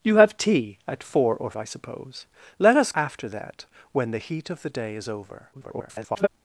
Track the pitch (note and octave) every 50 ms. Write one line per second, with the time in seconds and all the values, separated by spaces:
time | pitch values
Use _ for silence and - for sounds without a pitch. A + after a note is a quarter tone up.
0 | _ G#3+ G#3+ G#3+ G#3+ G#3+ - - - G#3 G#3 D3 A2+ G#2 G2 _ _ - A#2 -
1 | - - - D#3 C3 A2+ A2 - - A#2+ - A2 G#2+ - - - - A#2 A#2 -
2 | - C3 B2+ - - _ _ _ - - _ _ F#3 G#3+ B3 D4 B3 - - D#3
3 | D3+ C#3 - - - G#2+ G2+ G#2 - - - - - _ _ - - _ - C#3
4 | B2 A2+ A2+ G#2+ - - D#3+ D#3+ D3+ - F3 - - D3+ C3+ C3 A2+ A2 G#2+ A2
5 | G2+ A#2 G#2+ G#2 G2 F#2+ - - - _ _ C3+ - - - - A#2+ - - -
6 | - - A2+ - - - _ _